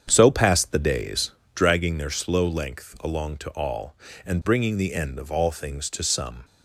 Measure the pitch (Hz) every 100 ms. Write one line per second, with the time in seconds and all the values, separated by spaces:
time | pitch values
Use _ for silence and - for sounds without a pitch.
0 | - - 117 - 107 87 - - 73 65
1 | 50 50 - _ _ - 87 87 85 80
2 | 73 - - 90 87 80 69 - - -
3 | 82 80 76 76 - - 73 57 - _
4 | - - - 87 90 123 113 104 92 82
5 | 73 65 71 76 85 - 73 71 - -
6 | - - 65 60 62 _